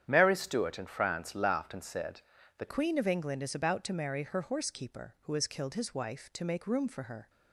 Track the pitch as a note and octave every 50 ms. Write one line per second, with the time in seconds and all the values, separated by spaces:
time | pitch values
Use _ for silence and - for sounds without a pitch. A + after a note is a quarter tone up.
0 | _ - C3+ D#3+ F#3 F#3+ G3 F#3 - - - A#2+ F#2+ E2+ - - F#2+ - - -
1 | G#2 F#2+ E2 E2 E2+ - - G2+ G2+ G2+ F#2 D#2 D#2+ - - F#2+ - - - F2+
2 | E2 E2 F2+ - _ _ _ - - - _ - A2+ - - - D4+ E4+ E4 D4
3 | A3 F#3+ F3+ F3+ D3+ C#3+ C#3 C3+ C#3 C3+ - C#3+ D#3 D#3+ F#3 G3 - - F#3+ E3+
4 | D3+ C#3 C3+ C#3 D3 - - F#3 E3 - C4 D#4 - - - - C3+ A2+ - -
5 | A#2+ A#2 - _ _ - D3+ D3+ - - - - C#3+ C3+ - G#3 A#3 - - C#3+
6 | B2 A2 A#2+ C3 - - _ - F3+ E3+ E3+ F3 - G3 A#3 C4+ C#4 A#3+ - -
7 | C3 - A#2+ G#2+ A2 _ _ _ _ _